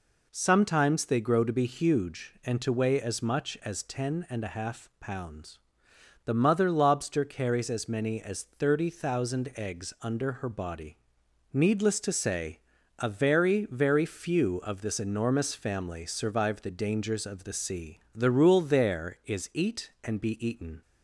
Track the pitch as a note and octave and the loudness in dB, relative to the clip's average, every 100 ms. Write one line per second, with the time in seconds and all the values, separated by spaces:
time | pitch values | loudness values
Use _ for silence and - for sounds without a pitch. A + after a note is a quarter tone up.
0 | _ _ _ - - F#3 G#3 D#3+ C#3+ D#3 | _ _ _ -4 4 4 6 4 4 2
1 | - B2 A2+ A#2 A2+ A#2+ B2 - E3 C#3 | 0 0 2 2 2 0 -2 0 2 2
2 | F2 E2 - _ - B2 C3 A#2+ C3 C3+ | 0 -8 -18 _ -4 -2 0 0 2 2
3 | A#2 G#2+ A2+ C3+ - - G#2+ G2 - - | 0 -2 -2 -2 -4 -10 -8 -8 -8 -6
4 | C3+ D#3+ F3 A#2+ G#2+ A2 A2 A#2 - _ | -4 -4 -4 -6 -6 -4 -6 -8 -18 _
5 | - F#2+ E2+ D#2 D#2 - _ _ _ - | -10 -8 -8 -14 -18 -20 _ _ _ -20
6 | - _ - A#2 C3+ E3 F#3 D#3+ C#3+ C#3+ | -20 _ -2 2 4 4 4 4 4 4
7 | - D3 C#3 - B2+ A#2+ A#2 A2+ - A2+ | 0 -2 -2 -2 0 0 0 -4 -4 -2
8 | A2 A2 G#2 F#2+ - _ C#3+ D3 E3+ - | -2 -4 -6 -10 -10 _ 2 2 0 -4
9 | D3 B2 B2 C3 C3 - G2+ F2 F#2 - | -4 -2 -2 -2 -4 -6 -6 -8 -12 -10
10 | A#2 A2+ C3+ B2 B2+ G#2 F2+ E2 D#2 - | -6 -2 -4 -4 -8 -6 -6 -6 -12 -18
11 | _ _ _ _ _ C3 F3 G#3+ G#3 G3 | _ _ _ _ _ 2 2 4 2 0
12 | - - - F2+ D#2+ - _ _ _ - | -4 -2 -2 -2 -4 -10 _ _ _ -6
13 | A#2 G2+ C#3 D#3 F3+ G#3 - B2 C#3 D3 | -6 0 4 4 4 2 -2 0 2 4
14 | D#3+ - - E3+ G#2+ F2+ - G2 G#2+ - | 2 -6 -2 2 2 0 -4 -6 -4 -4
15 | G2+ G#2 A#2 C3+ C#3+ - A2+ G2 F2+ E2 | -2 0 2 2 0 -4 -4 -4 -6 -8
16 | E2+ - A2+ A2 G#2+ G2+ G2+ F2+ G#2 G#2+ | -8 -6 -2 0 0 -2 -8 -4 -2 -2
17 | G#2+ A2 G2+ G2 F#2+ - - F#2 D#2+ D2+ | -2 -4 -6 -10 -10 -8 -6 -6 -8 -16
18 | _ A2 B2+ B2 E3 F#3 D3+ C#3 A2+ E2+ | _ 0 2 6 8 6 4 2 4 0
19 | E2+ - - G2+ - - G3+ A3+ - _ | -6 -10 -6 -6 -6 -4 -4 -4 -14 _
20 | - G#2+ A2 A2 A#2 A#2 E2 D#2 _ _ | -6 -4 -4 -4 -6 -6 -12 -14 _ _